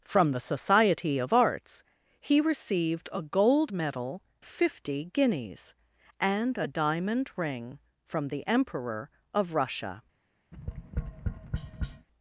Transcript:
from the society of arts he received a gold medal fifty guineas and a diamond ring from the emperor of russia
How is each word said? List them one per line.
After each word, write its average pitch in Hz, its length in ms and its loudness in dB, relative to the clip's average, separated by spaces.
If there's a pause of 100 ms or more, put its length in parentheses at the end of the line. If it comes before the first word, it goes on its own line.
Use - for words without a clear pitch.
from 165 320 4
the 127 60 0
society 175 800 2
of 123 120 0
arts 185 520 2 (360)
he 285 220 2
received 175 720 0
a 185 80 -4
gold 214 520 4
medal 151 500 -4 (220)
fifty - 640 -2
guineas 175 680 0 (460)
and 214 380 0
a 160 100 -2
diamond 170 680 -2
ring 139 440 -6 (240)
from 147 240 -4
the 143 180 -6
emperor 135 640 -2 (240)
of 180 200 0
russia 110 480 -2 (2250)